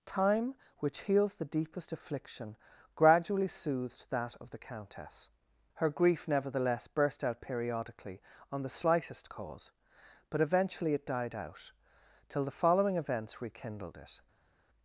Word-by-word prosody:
Time, 210 Hz, +7 st, +2 dB, 0.2 s
which 145 Hz, -1 st, -2 dB
heals 205 Hz, 0 st, +3 dB
the 160 Hz, -7 st, -8 dB
deepest 160 Hz, +3 st, -3 dB
affliction, 135 Hz, -8 st, -8 dB, 0.4 s
gradually 170 Hz, +5 st, +6 dB
soothed 130 Hz, -8 st, -2 dB
that 120 Hz, -2 st, -3 dB
of 120 Hz, -, -17 dB
the -, -, -12 dB
countess; 110 Hz, -6 st, -11 dB, 0.5 s
her 160 Hz, -1 st, +1 dB
grief 175 Hz, +2 st, +3 dB
nevertheless 135 Hz, -5 st, 0 dB
burst 145 Hz, -2 st, +1 dB
out 120 Hz, -1 st, -1 dB
periodically 120 Hz, -6 st, -6 dB, 0.3 s
on 140 Hz, 0 st, -4 dB
the 135 Hz, -, -5 dB
slightest 165 Hz, +4 st, +2 dB
cause; -, -, -11 dB, 0.6 s
but 150 Hz, -, -1 dB
eventually 180 Hz, -1 st, +2 dB
it 145 Hz, -, -2 dB
died 125 Hz, -4 st, -3 dB
out, -, -, -9 dB, 0.6 s
till 140 Hz, -1 st, -1 dB
the 140 Hz, -, -8 dB
following 185 Hz, +3 st, +5 dB
events 125 Hz, -9 st, -4 dB
rekindled 105 Hz, -6 st, -10 dB
it. -, -, -13 dB
145 Hz, 135 wpm, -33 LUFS, 120-170 Hz, 0.6 s, gradually